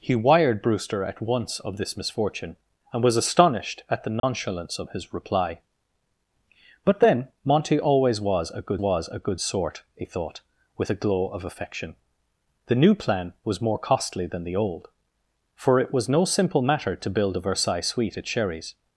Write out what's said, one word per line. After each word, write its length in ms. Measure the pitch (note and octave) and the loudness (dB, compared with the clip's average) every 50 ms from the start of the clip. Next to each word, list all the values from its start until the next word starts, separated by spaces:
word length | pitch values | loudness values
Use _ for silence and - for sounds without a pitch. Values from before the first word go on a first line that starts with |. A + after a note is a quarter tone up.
| - | 0
He 120 | - B2+ | 0 0
wired 480 | A#2 A2 C3 D#3 F3 E3 C3 A2+ G2+ - | 2 6 6 6 6 6 4 2 2 2
Brewster 400 | A#2+ A2 G2 - - A2+ G2+ F#2+ | 2 2 2 0 -4 -4 -2 -2
at 180 | - - - | -4 -6 -6
once 380 | A#2 G#2 B2 B2 G#2+ - - - | -4 -2 -2 -2 -2 -6 -8 -8
of 180 | - A2 F#2+ | -8 -8 -6
this 180 | G2+ G2 - - | -6 -6 -6 -6
misfortune, 600 | G#2 F#2+ - - - G#2+ G2 - - - E2+ - _ _ _ _ _ _ _ | -8 -8 -6 -4 -2 -2 -2 -4 -6 -12 -12 -14 _ _ _ _ _ _ _
and 120 | - A#2+ A#2 | -2 2 2
was 140 | B2 A2+ | 4 4
astonished 680 | A#2 - - - - F3 E3+ B2 G2 - - - - - | 4 0 2 2 2 2 2 0 -4 -6 -10 -14 -14 -6
at 160 | _ A#2 - - | _ -6 -6 -4
the 60 | G#2+ | -6
nonchalance 720 | A2 A2 - C3 A#2+ - - A2+ F#2+ F2 E2+ - - - | -4 -2 -2 -2 -4 -4 -6 -6 -8 -8 -8 -10 -10 -10
of 100 | F2+ - - | -10 -8 -10
his 200 | G2 - _ - | -10 -10 _ -10
reply. 460 | F2 _ - G#2 F#2 F2+ E2+ E2+ - _ _ _ _ _ _ _ _ _ _ _ _ _ _ _ _ _ _ _ _ _ - - _ _ | -12 _ 0 0 0 0 -2 -6 -12 _ _ _ _ _ _ _ _ _ _ _ _ _ _ _ _ _ _ _ _ _ -20 -20 _ _
"But 180 | - G3+ G3+ | 0 4 6
then 260 | A#3+ A3+ D#3 A#2+ C3 - _ _ _ | 6 6 6 2 -2 -8 _ _ _
Monty 340 | C3+ C#3+ D#3 D3+ - D#3 D3 | 2 2 2 4 2 0 2
always 400 | - D3+ C#3 C3+ C3 B2+ A#2 G#2+ | 4 4 4 4 4 4 2 2
was 300 | G#2 G2+ F#2+ F2 E2 - | 0 0 0 0 -2 -4
a 140 | - G#2 F#2+ | -8 -12 -4
good 200 | - G#2 | -4 -4
was 300 | F2+ G2 G2+ F#2 E2+ E2 | 0 2 0 0 0 -2
a 140 | - - F#2 | -6 -10 -6
good 200 | _ - G2 F2 | _ -4 -4 -2
sort," 440 | - - - G2+ F2 D#2 - - _ _ _ | -4 -4 -2 -2 -2 -2 -6 -10 _ _ _
he 80 | - F#2 | -12 -12
thought, 360 | - - F#2 E2 D#2 - - _ _ _ _ _ _ _ | -8 -6 -6 -6 -6 -10 -14 _ _ _ _ _ _ _
with 140 | - - - | -4 -2 -2
a 80 | G#2+ | -2
glow 300 | F#2+ - G#2 G2 F#2 F#2 | -2 0 0 0 0 0
of 160 | - G2 F#2+ F2+ | -2 -4 -8 -8
affection. 500 | F2+ - - F2+ - - - - E2 - _ _ _ _ _ _ _ _ _ _ _ _ _ _ | -10 -10 -10 -12 -10 -10 -12 -12 -12 -12 _ _ _ _ _ _ _ _ _ _ _ _ _ _
The 160 | - A#2 B2 | 0 2 4
new 140 | D3 G3+ G#3+ | 6 4 4
plan 380 | G3+ - - G#2 F#2 F2 F2+ - _ _ | 4 0 -2 -2 -2 -4 -8 -12 _ _
was 180 | A2 G2 F#2 | -4 -2 0
more 160 | A2+ A2+ G#2+ | 0 -2 -2
costly 480 | - - - C3+ B2 - - - F#2+ F2+ | -2 0 0 0 0 0 -6 -4 -6 -4
than 160 | E2+ - F2 | -4 -6 -6
the 140 | E2+ F2 F2+ | -6 -4 -2
old, 320 | G2 A2 G2 E2+ D#2+ - - _ _ _ _ _ _ _ _ _ _ _ _ _ | 0 -2 -2 -4 -8 -14 -20 _ _ _ _ _ _ _ _ _ _ _ _ _
for 240 | _ - C#3 B2+ | _ 2 4 4
it 160 | B2+ B2+ - - | 4 4 2 0
was 140 | C3 A2 | -2 0
no 180 | - C3+ D#3+ F#3 | 2 2 2 2
simple 360 | - - - F#3+ - - D3 | 2 2 2 2 2 2 2
matter 340 | B2 C3 D3+ C#3+ - G2+ F2 | 2 2 0 0 0 -4 -4
to 200 | - - G#2 F#2 | -2 -4 -2 0
build 200 | G#2+ G#2 G2 F#2 | 0 0 0 0
a 40 | F#2+ | -2
Versailles 460 | F2+ G2 F#2 - - - F#2 F2 - | -2 -2 -2 0 0 -2 -2 -2 -4
suite 320 | - - B2 A2+ G2 - | -4 -2 -2 -2 -2 -2
at 80 | - - | -8 -8
Sherry's. 480 | - - B2 A2 F#2 E2 D#2+ - - - _ _ _ _ | -4 -2 -2 -2 -2 -4 -6 -10 -14 -18 _ _ _ _